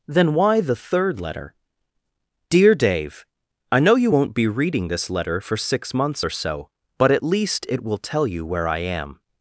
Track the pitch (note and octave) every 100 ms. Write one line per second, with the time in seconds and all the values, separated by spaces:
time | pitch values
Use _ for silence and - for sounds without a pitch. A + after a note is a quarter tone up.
0 | - D3+ E3+ D3+ G#3 A3 D#3 A#2 - F3
1 | F#3+ B2+ E2 D2 C#2+ _ _ _ _ _
2 | _ _ _ _ _ F3 G3+ F#3 A2+ F2
3 | D2+ - _ _ _ _ _ B2+ E3 B3+
4 | A#3+ C#3+ C#3 A2+ A2 A2 D#3+ C#3+ F2 E2+
5 | - F#2 E2 F2 - A2 - B2+ - B2+
6 | C#3+ C#3+ E2 - E2 D2+ D2 _ _ _
7 | C3 C#3 D3+ G3+ G#3 - - B2 A2 G#2
8 | - D3+ C#3 E2+ D#2+ F2 E2 D#2+ F2+ F2
9 | C#2+ C2+ _ _